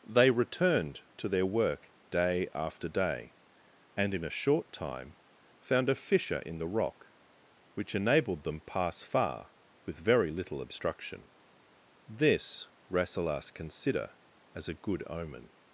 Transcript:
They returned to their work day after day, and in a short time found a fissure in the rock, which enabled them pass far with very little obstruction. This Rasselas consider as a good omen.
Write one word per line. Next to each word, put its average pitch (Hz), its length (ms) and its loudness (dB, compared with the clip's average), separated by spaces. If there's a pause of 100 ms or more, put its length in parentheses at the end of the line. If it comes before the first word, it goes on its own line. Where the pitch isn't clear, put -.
They 123 240 8
returned 117 680 2 (160)
to - 120 -4
their 92 160 4
work 95 480 0 (160)
day 90 440 2
after 80 360 -4
day, 80 460 -2 (600)
and 101 180 0
in 87 100 -2
a 78 60 -4
short - 420 0
time 67 460 -8 (420)
found 127 300 2
a 135 60 2
fissure - 440 0
in 82 180 -8
the 82 100 -4
rock, 95 460 -2 (600)
which - 220 -6
enabled 107 480 2
them 78 180 -4
pass - 420 -2
far 73 500 -2 (340)
with 78 120 -8
very 98 320 4
little 78 320 -6
obstruction. - 640 -6 (800)
This 113 600 2 (220)
Rasselas 87 600 -2
consider 80 640 -4 (380)
as - 140 -8
a 85 60 -6
good 87 320 -4
omen. 76 460 -10 (220)